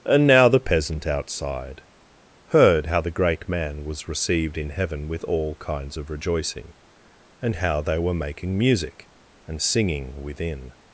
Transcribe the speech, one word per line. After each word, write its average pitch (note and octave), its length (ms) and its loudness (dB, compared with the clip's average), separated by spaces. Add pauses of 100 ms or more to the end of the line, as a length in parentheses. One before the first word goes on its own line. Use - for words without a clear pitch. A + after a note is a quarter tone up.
And D3 220 4
now C3 240 8
the B2+ 100 6
peasant D#2+ 460 0
outside, C#2 760 -6 (640)
heard F2+ 420 6
how E2+ 140 2
the E2+ 100 -4
great E2+ 360 0
man D2+ 360 -4
was D2+ 240 -8
received D#2+ 500 -2
in D2+ 120 -6
heaven D2+ 380 -4
with D#2+ 180 -6
all D#2 320 -2
kinds C#2+ 420 -6
of C#2+ 120 -10
rejoicing, D#2+ 640 -4 (680)
and A2+ 140 -2
how E2 260 0
they D#2+ 180 -2
were F2 140 0
making E2+ 440 -4
music, G#2+ 520 0 (360)
and D#2+ 160 -8
singing C#2+ 600 -2
within. C#2+ 520 -8 (200)